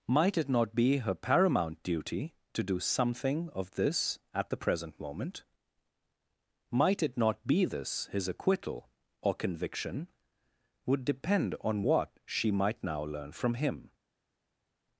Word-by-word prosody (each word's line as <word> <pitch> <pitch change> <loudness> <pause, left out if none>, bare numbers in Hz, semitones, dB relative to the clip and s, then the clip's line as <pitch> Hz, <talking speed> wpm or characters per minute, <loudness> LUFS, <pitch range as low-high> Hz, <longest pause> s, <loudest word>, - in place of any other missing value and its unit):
Might 160 - +4
it 155 -4 +1
not 115 -3 +2
be 125 +4 +5
her 110 -8 -1
paramount 85 - +3
duty 85 -4 -3 0.2
to - - 0
do 95 -1 -1
something 135 - +1
of 95 0 -5
this - - +1
at - - -2
the - - -2
present 85 -2 -2
moment? 75 -1 -7 1.3
Might 165 +9 +4
it 140 -4 0
not 110 -2 +1
be 175 +8 +5
this 70 - -3
his 95 -2 -1
acquittal 190 - -1 0.3
or - - +2
conviction 85 -3 -4 0.8
would 130 0 +1
depend 155 +8 +1
on 105 -2 0
what - - +3
she 110 - +1
might 100 +3 +1
now 75 -4 -2
learn 75 -1 -7
from 120 +7 0
him? 140 +3 -2
115 Hz, 140 wpm, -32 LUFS, 90-140 Hz, 1.3 s, be